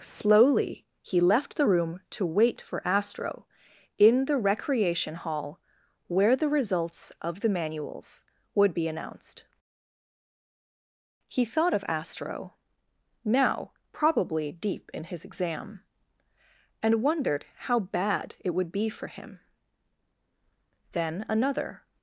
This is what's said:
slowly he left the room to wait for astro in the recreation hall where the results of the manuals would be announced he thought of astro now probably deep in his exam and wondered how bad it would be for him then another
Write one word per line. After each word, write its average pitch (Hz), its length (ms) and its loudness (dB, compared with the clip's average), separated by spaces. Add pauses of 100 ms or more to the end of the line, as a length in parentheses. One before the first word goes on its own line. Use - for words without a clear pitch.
slowly 214 840 2 (160)
he 180 180 2
left 196 360 2
the 285 100 4
room 175 360 0 (100)
to - 140 -2
wait 196 360 2
for - 260 -8
astro - 600 -4 (520)
in 247 280 8
the 294 100 2
recreation 196 760 0
hall 151 440 -6 (480)
where 202 300 4
the 302 120 0
results 185 640 0 (100)
of 170 200 -6
the 226 80 2
manuals 156 760 -4 (320)
would 202 180 4
be 160 140 -2
announced - 580 -8 (1800)
he - 180 0
thought 320 300 0
of 196 140 -2
astro - 680 -6 (720)
now 240 480 0 (180)
probably 160 600 0
deep 175 420 -4
in 156 100 -6
his 175 200 -8
exam - 560 -6 (1000)
and 220 220 2
wondered 240 420 0 (220)
how 240 140 2
bad 185 580 -4
it 180 120 -2
would 170 200 -2
be 214 180 -2
for - 200 -8
him - 320 -14 (1500)
then 170 340 -2
another 226 560 -2 (200)